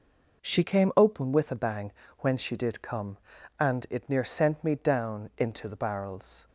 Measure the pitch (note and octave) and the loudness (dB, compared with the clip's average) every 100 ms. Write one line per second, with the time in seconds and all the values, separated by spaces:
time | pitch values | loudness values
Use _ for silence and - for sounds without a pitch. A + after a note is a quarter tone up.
0 | _ _ _ _ - - F3 G3 F#3+ - | _ _ _ _ 0 2 4 2 4 6
1 | G#3+ - C3 C#3+ D3 A#2+ A#2 G#2+ G2+ - | 6 4 0 0 0 -4 -4 -4 -10 -14
2 | - _ C3+ C3 - A#2+ A#2+ - - A#2 | -20 _ -2 0 -2 -2 -4 -4 -8 -6
3 | G2+ G2 - - - _ D3 B2+ - A#2+ | -6 -10 -20 -20 -20 _ 0 0 -4 -8
4 | - C3+ A#2+ - D3+ D3+ D#3+ D3 - C3 | 0 0 0 2 2 2 -2 0 2 0
5 | A2+ G#2+ A2 - A#2+ G#2+ G#2+ G#2+ A2 G2+ | -2 -8 -10 -2 -2 -2 -8 -4 -4 -4
6 | G2 F#2 - - - | -6 -10 -10 -12 -12